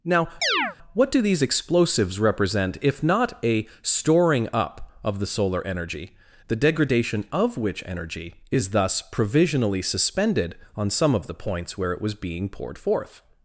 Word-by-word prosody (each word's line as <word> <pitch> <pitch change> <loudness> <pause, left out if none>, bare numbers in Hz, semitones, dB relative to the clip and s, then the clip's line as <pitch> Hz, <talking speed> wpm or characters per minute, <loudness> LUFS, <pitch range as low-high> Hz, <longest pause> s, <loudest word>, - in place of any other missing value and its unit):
Now, 170 -1 +2 0.7
what 260 +4 +3
do 275 - +4
these 190 - +2
explosives 130 - +3
represent 100 -2 0
if 140 +1 0
not 215 - +1
a 110 -2 +1 0.2
storing 155 -8 +4
up - - -4
of 100 -2 -3
the 100 - -3
solar 95 -4 -1
energy, 85 -3 -7 0.3
the 115 - -1
degradation 125 -6 +1
of 225 +10 0
which 105 -4 -4
energy 85 -1 -10
is 125 -8 +1
thus 95 -3 +2
provisionally 115 - +1
suspended 95 - +1 0.2
on 105 -1 -3
some 100 - +3
of - - -3
the - - -10
points 85 +3 -6
where 90 -2 -2
it - - -8
was 105 0 -3
being 95 -1 -7
poured 95 - -12
forth? - - -3
110 Hz, 155 wpm, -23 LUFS, 95-160 Hz, 0.7 s, do